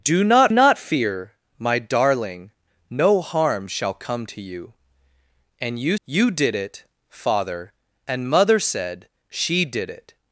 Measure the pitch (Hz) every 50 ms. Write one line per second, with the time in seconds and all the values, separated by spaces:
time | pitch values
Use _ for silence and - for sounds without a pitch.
0 | _ - 165 180 202 208 233 254 269 214 220 240 269 285 254 - - - 165 139
1 | 117 104 98 92 92 107 _ _ _ _ _ _ 117 120 120 120 113 _ 131 120
2 | 131 139 139 123 110 98 90 90 90 107 _ _ _ _ _ _ _ _ 120 131
3 | 160 196 208 190 160 - - 160 160 147 117 101 98 95 - - 120 98 95 _
4 | - - 120 120 117 - - 110 98 92 90 87 87 110 _ _ _ _ _ _
5 | _ _ _ _ _ _ _ _ _ _ _ _ 127 120 120 120 127 151 202 208
6 | _ - 135 180 233 247 180 147 147 120 104 101 98 101 - - _ _ _ _
7 | _ _ - - - 123 110 101 98 92 87 87 87 - _ _ _ _ _ _
8 | _ - 127 127 123 127 147 175 202 190 220 208 - - - 107 90 90 90 90
9 | - _ _ _ _ _ - - - - 170 180 180 135 113 110 95 87 82 -
10 | _ - _ _ _ _